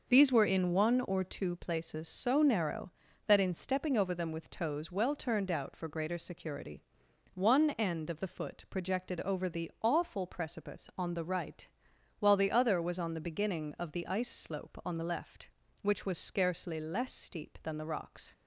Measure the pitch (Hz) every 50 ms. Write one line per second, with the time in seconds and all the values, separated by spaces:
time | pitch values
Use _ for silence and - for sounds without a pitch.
0 | _ _ 247 262 294 269 262 233 208 - 190 190 180 180 175 185 208 226 247 254
1 | - - 190 190 185 185 - - 196 180 175 175 - - 170 160 165 - - 156
2 | 160 - - - - 240 262 302 302 285 233 180 160 147 - - - - _ _
3 | _ _ _ _ _ - 208 196 190 185 175 - - - 262 277 - 311 277 220
4 | 190 180 175 175 170 165 156 160 - - - - 175 156 147 147 160 - 175 190
5 | 226 277 294 - - 254 226 208 196 180 170 143 135 - - - - 156 - 160
6 | 156 156 175 170 - - 170 - - 160 143 135 - 147 151 151 _ _ _ _
7 | _ _ _ _ _ _ _ 180 185 214 254 294 311 302 - - 214 185 170 165
8 | 156 156 160 - 196 180 - - 165 139 - - - _ - 190 170 180 185 185
9 | - - 185 165 - - 196 180 185 180 165 170 170 - _ _ - 226 269 330
10 | 349 - - 202 185 - - - 165 151 - 202 - - - - - - _ -
11 | 180 175 175 165 160 165 185 180 151 147 - - - _ _ _ _ _ _ _
12 | _ _ _ _ 208 202 202 190 196 196 - 240 254 247 196 175 165 175 175 175
13 | 170 165 165 160 151 170 156 175 208 214 185 160 151 151 - - 175 156 - 175
14 | - - 190 214 247 - - - - - 160 147 - - - - - 180 170 165
15 | 165 170 170 156 - - - - - - _ _ _ _ _ _ - 202 202 -
16 | - 196 175 - - - _ 196 185 180 175 - - 175 165 160 156 160 170 214
17 | 254 254 - - - - - 160 147 - _ - - 160 151 151 156 156 156 -
18 | - - _ - - - - _ _